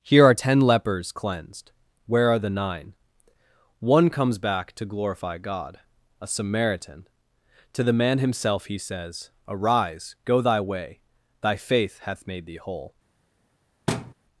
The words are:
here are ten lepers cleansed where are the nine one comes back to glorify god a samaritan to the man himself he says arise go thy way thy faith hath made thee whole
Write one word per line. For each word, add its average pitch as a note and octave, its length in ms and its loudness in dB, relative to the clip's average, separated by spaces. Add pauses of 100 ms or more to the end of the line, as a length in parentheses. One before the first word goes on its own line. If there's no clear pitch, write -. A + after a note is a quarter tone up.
here C#3+ 220 8
are B2+ 100 8
ten C3+ 280 2
lepers A2 500 2
cleansed - 640 -10 (340)
where A#2+ 220 4
are A#2 100 4
the G#2 100 -2
nine F#2+ 440 -6 (880)
one D3+ 280 6
comes B2+ 300 0
back F#2+ 380 -4
to A2+ 80 -8
glorify G2 540 -6
god F#2 400 -10 (420)
a G2 60 -12
samaritan G2+ 840 -4 (640)
to B2+ 100 -2
the A#2+ 100 4
man B2 260 2
himself A#2+ 480 -2
he G2+ 120 -6
says F2 520 -12 (180)
arise G2+ 760 -2
go B2 180 2
thy A#2 200 2
way F#2+ 400 -8 (400)
thy G#2 160 0
faith A#2 440 0
hath - 280 -10
made F2+ 160 -10
thee E2 160 -14
whole E2 340 -12 (1500)